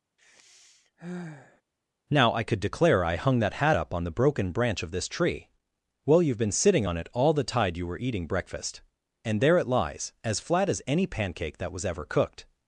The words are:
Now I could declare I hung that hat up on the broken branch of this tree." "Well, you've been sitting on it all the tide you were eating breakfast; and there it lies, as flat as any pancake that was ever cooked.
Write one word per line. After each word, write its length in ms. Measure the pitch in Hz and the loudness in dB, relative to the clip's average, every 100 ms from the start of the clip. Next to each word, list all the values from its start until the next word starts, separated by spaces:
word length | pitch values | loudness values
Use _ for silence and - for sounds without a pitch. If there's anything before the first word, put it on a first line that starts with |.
| _ _ _ - _ - - _ _ _ 170 180 165 147 131 _ _ _ _ _ _ | _ _ _ -20 _ -20 -20 _ _ _ -12 -10 -12 -16 -20 _ _ _ _ _ _
Now 220 | 143 117 | 4 4
I 100 | 117 | 2
could 180 | 110 107 | -2 -2
declare 440 | 101 - 165 107 | -2 2 4 4
I 120 | 85 87 | 2 0
hung 240 | 139 127 | 0 2
that 140 | 101 | 0
hat 220 | - 147 | 0 2
up 180 | 95 78 | 2 0
on 120 | 87 | -4
the 80 | 85 | -4
broken 400 | 82 139 139 92 | 2 0 2 -2
branch 320 | 87 120 101 | 0 -2 -2
of 80 | 85 | -6
this 160 | 90 - | -6 -8
tree." 420 | - 170 76 - _ _ _ _ _ - | -2 -2 -2 -12 _ _ _ _ _ 4
"Well, 160 | 165 | 4
you've 160 | 165 110 | 4 0
been 140 | 107 | 0
sitting 340 | - 202 180 | 4 4 4
on 140 | 95 82 | 2 -2
it 100 | 85 | -4
all 180 | 120 143 | 0 2
the 140 | 151 | 2
tide 320 | 131 123 98 87 | 0 0 0 0
you 100 | 87 | -6
were 100 | 87 | -4
eating 300 | 123 107 80 | -4 -4 -2
breakfast; 540 | 95 - - - - _ _ _ _ | -4 -4 -10 -10 -12 _ _ _ _
and 160 | 113 107 | -2 2
there 180 | 135 175 | 4 4
it 100 | 120 | 2
lies, 440 | 123 78 64 - _ | 0 -2 -6 -14 _
as 200 | 113 104 | -6 -6
flat 260 | - 170 190 | -2 0 0
as 140 | 104 | -2
any 220 | - 156 190 | -2 -2 -2
pancake 520 | - 98 87 80 - | -2 -6 -4 -8 -6
that 120 | 87 | -8
was 140 | 87 | -4
ever 180 | 98 85 | -6 -6
cooked. 420 | 76 147 104 - - _ | -2 -2 -2 -6 -20 _